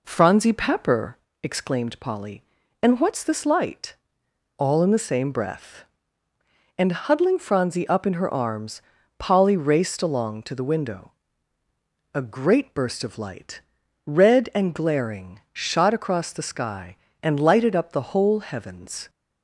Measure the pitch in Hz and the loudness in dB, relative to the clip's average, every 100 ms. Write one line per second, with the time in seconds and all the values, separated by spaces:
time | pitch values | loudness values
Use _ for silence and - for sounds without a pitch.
0 | - - 170 208 226 220 - 339 - 117 | -10 4 6 6 4 0 -2 -2 0 0
1 | 104 - _ _ - - - 127 117 - | -2 -14 _ _ -10 -10 -4 -4 -4 -8
2 | 127 107 101 101 _ _ _ _ 233 247 | -10 -8 -10 -14 _ _ _ _ 2 2
3 | 349 - - 311 294 339 110 - - - | 0 -2 -6 -4 0 0 -2 -8 -16 -16
4 | _ _ _ _ _ - 139 151 180 220 | _ _ _ _ _ -4 0 2 2 2
5 | - 127 135 131 98 - - - _ _ | 0 -2 -2 -4 -6 -8 -16 -20 _ _
6 | _ _ _ _ _ _ _ - 185 170 | _ _ _ _ _ _ _ -2 -2 -2
7 | - 302 359 370 - 196 180 175 - 185 | 0 2 2 0 0 0 0 -2 -2 0
8 | - 170 185 135 117 107 110 - _ _ | 0 -2 -4 -2 -2 -4 -10 -14 _ _
9 | _ _ - 185 196 196 143 151 185 - | _ _ 2 6 6 4 2 2 2 -2
10 | 175 135 113 107 - 127 131 160 131 95 | -2 -2 -4 -8 -10 -6 -2 -2 -4 -8
11 | - _ _ _ _ _ _ _ _ _ | -16 _ _ _ _ _ _ _ _ _
12 | _ 147 120 123 139 262 269 - 123 - | _ -8 -8 -2 2 2 2 -4 -4 -4
13 | 113 - 101 90 - - _ _ _ _ | -10 -8 -12 -12 -18 -20 _ _ _ _
14 | - 151 202 254 233 208 190 151 160 147 | -4 6 8 6 2 -2 -2 -2 -2 0
15 | 117 104 92 87 _ - - 165 185 151 | -2 -6 -12 -20 _ -10 -4 2 2 2
16 | - 175 160 - - - 117 98 87 - | -2 -4 -4 -10 -10 -8 -8 -8 -14 -20
17 | _ _ 160 143 156 214 233 180 - 143 | _ _ -2 2 4 4 4 0 -2 -6
18 | 127 196 202 214 - 120 104 92 82 - | -2 0 2 0 -4 -10 -10 -18 -14 -14
19 | - _ _ _ | -16 _ _ _